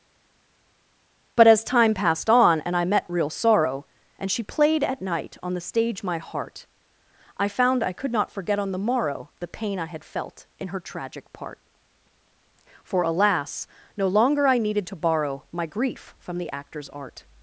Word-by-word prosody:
But 230 -1 +9
as 225 -1 +8
time 230 -2 +4
passed 175 -2 0
on, 225 -9 +7
and 175 - -3
I 175 0 +2
met 205 +3 +1
real 175 -4 -1
sorrow, 155 - +2 0.3
And 195 - -5
she 230 - 0
played 300 +6 +2
at 260 -2 -2
night 175 -4 -4
on 180 - -4
the 180 - -3
stage 230 +3 -2
my 180 -4 -2
heart, 165 - -8 0.7
I 200 - 0
found 250 +3 +2
I 185 - -2
could 260 +7 -6
not 210 -3 0
forget 200 +1 -2
on 200 -1 -2
the 185 - -4
morrow 210 - -2
The 175 - -7
pain 200 0 -5
I 165 - -4
had 160 -2 -11
felt - - -9
in 195 - -7
her 190 +1 -6
tragic - - -11
part. - - -12 1.2
For 180 -3 0
alas! 170 -3 +1 0.3
no 195 -2 0
longer 260 +9 +3
I 260 -2 +5
needed 210 -3 -1
to 195 - -9
borrow 155 -5 -1
My 170 -1 -4
grief 235 +10 -5
from 175 0 -8
the 175 - -6
actor's 140 +1 -9
art. 140 -3 -13
195 Hz, 180 wpm, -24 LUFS, 170-225 Hz, 1.2 s, But